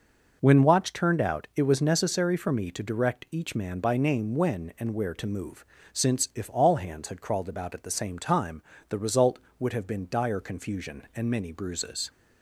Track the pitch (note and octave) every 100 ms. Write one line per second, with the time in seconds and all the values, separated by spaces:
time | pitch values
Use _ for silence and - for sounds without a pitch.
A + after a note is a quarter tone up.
0 | _ _ _ _ C3+ C#3 C#3 F3+ - -
1 | F3 E3+ G2 D#2 - - C#3 C3+ D3+ E3
2 | F3 - F3 F3 F#3 B2 F2+ - G#2+ A2+
3 | B2 - - D#3+ E3 A2+ F#2 F2+ A2+ B2
4 | D3 B2+ G#2+ C3 F3+ G2 E2 - A#2 A2
5 | G2 E2 G#2 G2+ D#2+ - - - - -
6 | C3 B2+ - - - A#2 D3+ D3+ F2+ D#2
7 | - F#2+ - G2+ F#2 F#2+ F2+ - F#2+ -
8 | G#2 F2 - F3 F2 D#2+ _ - _ G#2+
9 | G#2+ B2 B2+ - _ _ B2 A2 F#2+ G#2
10 | F2+ A#2 A#2+ G2 - D#2 - G2 E2 C#2+
11 | - - A#2 A#2+ F2+ D#2+ F#2+ E2+ - -
12 | - _ _ _